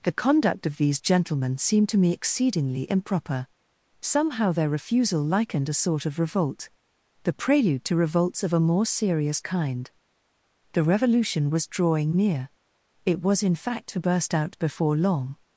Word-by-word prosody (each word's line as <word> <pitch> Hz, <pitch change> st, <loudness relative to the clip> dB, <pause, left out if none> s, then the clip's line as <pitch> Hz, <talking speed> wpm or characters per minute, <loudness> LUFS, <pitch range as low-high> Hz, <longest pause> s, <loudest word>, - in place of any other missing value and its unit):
The 175 Hz, -, -2 dB
conduct 285 Hz, -, +2 dB
of 150 Hz, -2 st, -4 dB
these 145 Hz, -1 st, +1 dB
gentlemen 150 Hz, -7 st, 0 dB
seemed 210 Hz, +6 st, +4 dB
to 215 Hz, -, +1 dB
me 180 Hz, -3 st, +5 dB
exceedingly 160 Hz, -, 0 dB
improper; 185 Hz, -9 st, -2 dB, 0.6 s
somehow 290 Hz, -, +1 dB
their 160 Hz, -3 st, 0 dB
refusal 180 Hz, -, 0 dB
likened 160 Hz, -3 st, -1 dB
a 150 Hz, -, 0 dB
sort 160 Hz, -4 st, 0 dB
of 155 Hz, 0 st, -6 dB
revolt 165 Hz, -2 st, -2 dB, 0.5 s
the -, -, -1 dB
prelude 220 Hz, -, +1 dB
to 175 Hz, -, 0 dB
revolts 170 Hz, +3 st, +1 dB
of 190 Hz, -, -1 dB
a 165 Hz, -1 st, +3 dB
more 180 Hz, +7 st, +2 dB
serious 155 Hz, -10 st, +1 dB
kind. 135 Hz, -9 st, -4 dB, 0.8 s
The 170 Hz, -, +2 dB
Revolution 200 Hz, -, +2 dB
was 160 Hz, -1 st, 0 dB
drawing 160 Hz, -3 st, 0 dB
near; 175 Hz, -9 st, 0 dB, 0.6 s
it 180 Hz, -2 st, 0 dB
was, 195 Hz, +2 st, +2 dB
in 185 Hz, -3 st, +2 dB
fact, 230 Hz, +6 st, -6 dB
to 185 Hz, -, -5 dB
burst 180 Hz, -2 st, 0 dB
out 155 Hz, +2 st, -2 dB
before 155 Hz, -1 st, -1 dB
long. 155 Hz, -6 st, -1 dB
170 Hz, 160 wpm, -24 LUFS, 150-195 Hz, 0.8 s, me